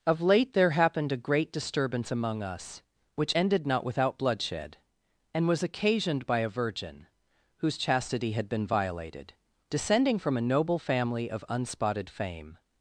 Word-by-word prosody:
"Of 160 0 +4
late 205 +9 +5
there 185 -3 +6
happened 160 -2 +3
a 135 - 0
great 145 +5 0
disturbance 135 -5 -2
among 115 -3 -2
us, 95 -3 -9 0.3
which 150 +1 0
ended 185 -2 +2
not 130 -2 +1
without 130 +1 0
bloodshed; 100 - -2 0.6
and 165 +1 +2
was 170 -2 +2
occasioned 180 - 0
by 120 -2 +1
a 115 0 0
virgin, 95 - -5 0.5
whose 155 -3 -1
chastity 125 -3 0
had 110 -2 -3
been 110 -1 -2
violated, 85 -9 -3 0.4
descending 215 - +3
from 145 -7 -1
a - - -1
noble 150 +8 +2
family 120 -5 -1
of 110 -2 -6
unspotted 105 -5 -3
fame. 85 -6 -9
125 Hz, 155 wpm, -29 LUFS, 110-160 Hz, 0.6 s, there